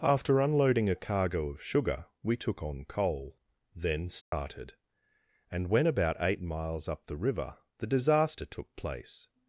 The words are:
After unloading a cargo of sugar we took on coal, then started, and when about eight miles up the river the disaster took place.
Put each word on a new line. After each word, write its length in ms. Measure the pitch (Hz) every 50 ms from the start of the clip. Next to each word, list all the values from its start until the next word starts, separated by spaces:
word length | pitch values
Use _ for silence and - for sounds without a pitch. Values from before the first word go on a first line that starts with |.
| 165
After 380 | 147 143 135 - - 135 135
unloading 480 | 135 147 151 143 139 131 123 117 107 101
a 60 | 90
cargo 540 | - - - 104 98 92 90 87 82 76 73
of 120 | 71 -
sugar 440 | - - - 147 123 - 67 67 80 _ _ _ -
we 120 | 110 120
took 280 | - - 113 98 - 82
on 220 | 76 71 67 69
coal, 520 | - - 104 101 90 78 67 67 67 - _ _ _ _ _ _ _ _
then 320 | 85 78 85 78 78 85 87
started, 640 | - - - _ 85 76 71 69 - - 58 60 - _ _ _ _ _ _ _ _ _ _ _ _ _ _ _
and 160 | 90 90 90 90
when 180 | 104 120 156
about 300 | 170 139 107 87 80 80 -
eight 200 | 87 90 101 -
miles 480 | 87 85 80 80 80 80 80 80 - -
up 180 | 78 - _
the 120 | - 76 76
river 400 | 95 131 117 87 67 65 - - _ _ _ _
the 60 | -
disaster 600 | 107 135 131 127 147 151 151 156 151 - - -
took 280 | - - - - _ _
place. 520 | - - 80 67 60 - - - - - _ _ _ _